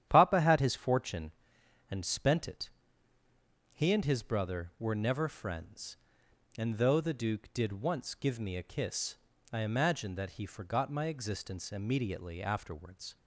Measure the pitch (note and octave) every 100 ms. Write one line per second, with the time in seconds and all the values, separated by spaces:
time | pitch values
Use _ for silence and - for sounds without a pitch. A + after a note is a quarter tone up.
0 | _ D3+ F#3 F#3 D#3+ D#3 C3+ - - B2+
1 | - E2 D#2+ - _ _ _ _ _ G2
2 | - - C#3 D#3 - - - - _ _
3 | _ _ _ _ _ _ _ - D#3+ G#3
4 | D3 B2+ - G#2+ F2+ F2+ E2+ _ A2+ G#2+
5 | A2+ C3 D#3 - G#2 E2 E2+ - - -
6 | _ _ _ _ _ - A2+ A2 B2 D3+
7 | D#3+ B2 A2+ G#2+ - - A2 G2 C#3 D#3
8 | - - C#3 A#2 G#2 F2+ - - G#2+ -
9 | - - _ _ - A2+ G#2+ A#2 D#3+ E3
10 | G#2+ F#2 F#2+ - G2+ - F2+ A#2 C3+ D3
11 | D#3+ D3 G#2+ G2+ - F#2 - G2+ G#2 C3
12 | A2 E2+ F2 E2+ G2 G#2 - D2+ F2+ F#2
13 | - -